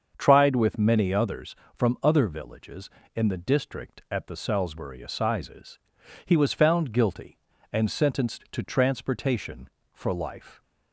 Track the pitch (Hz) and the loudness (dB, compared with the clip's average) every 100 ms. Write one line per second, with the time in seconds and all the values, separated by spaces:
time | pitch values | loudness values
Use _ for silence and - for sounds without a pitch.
0 | _ - - 139 143 127 110 - 107 113 | _ -2 6 6 6 4 0 2 2 4
1 | 95 98 110 65 64 - _ _ 123 123 | 2 0 -2 -6 -12 -18 _ _ -2 2
2 | 147 156 107 76 62 - - 92 - - | 2 2 0 -4 -12 -16 -16 -14 -16 -20
3 | _ - 110 92 87 143 - 67 62 - | _ -2 0 0 0 0 0 -12 -12 -18
4 | _ 98 - 85 - 104 90 78 71 65 | _ -6 -6 -10 -2 -2 -2 -6 -12 -12
5 | - - 110 110 76 - - - _ _ | -12 -4 -2 -2 -6 -16 -20 -20 _ _
6 | - - - 160 143 - 156 170 147 110 | -20 -20 0 2 2 4 4 4 0 2
7 | 107 - - _ _ _ _ 113 107 - | 2 0 -18 _ _ _ _ -2 0 2
8 | 147 139 120 - _ - 104 - 127 131 | 0 2 -4 -4 _ -8 -4 0 0 0
9 | - 123 135 117 - - 64 _ _ _ | -4 -4 -2 -4 -6 -14 -18 _ _ _
10 | 117 87 76 - - - _ _ _ | -4 -4 -6 -8 -20 -20 _ _ _